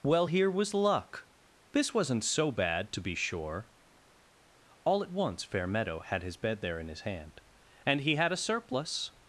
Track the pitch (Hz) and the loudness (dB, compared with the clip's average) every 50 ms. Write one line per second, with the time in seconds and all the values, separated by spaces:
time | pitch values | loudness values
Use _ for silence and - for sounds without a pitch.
0 | - 139 160 170 175 160 165 190 190 196 185 190 208 208 - 202 202 208 185 - | 4 4 4 4 4 4 4 4 4 4 2 0 -2 0 2 2 4 4 4 2
1 | - - - - - - - - - - - - - - - - - - - 226 | 0 -4 -14 -16 -16 -16 -20 -20 -20 -20 -20 -20 -20 0 0 2 2 2 2 0
2 | 175 127 127 113 - - - - 156 151 120 104 92 85 82 85 98 - - 104 | 2 2 0 0 0 2 2 2 2 2 2 2 2 2 2 0 -2 -4 -6 -6
3 | 87 95 85 - - - 95 85 78 78 78 95 110 - _ - - - - - | -4 -4 -4 -2 -4 -4 -4 -4 -4 -4 -6 -6 -8 -10 _ -20 -20 -20 -20 -20
4 | - - - - - - _ - - - - - - - - - - 160 190 202 | -20 -20 -20 -20 -20 -20 _ -20 -20 -20 -20 -20 -20 -20 -20 -2 2 2 2 2
5 | 196 - 175 196 190 127 87 82 - - - 98 90 92 101 110 113 92 80 80 | 0 -2 -2 -2 0 0 -2 -4 -6 -2 -2 0 0 2 0 0 0 0 -2 -6
6 | - - 98 92 87 90 85 - - 110 113 104 - 107 101 82 80 80 78 - | -4 -4 -4 -4 -4 -6 -8 -4 -2 -2 -2 -2 -4 -4 -4 -4 -6 -8 -10 -8
7 | - 107 98 82 76 78 - - - - - - - - - - - 139 139 143 | -6 -6 -6 -6 -10 -14 -18 -20 -20 -20 -20 -20 -20 -20 -20 -4 -2 0 0 0
8 | 139 156 151 147 170 170 185 180 - - 220 240 - - 127 127 156 - - - | 2 0 2 2 2 2 0 -2 -2 -2 -2 -4 -4 -4 -4 -4 -2 -4 -6 -6
9 | - - - - - | -8 -8 -12 -18 -20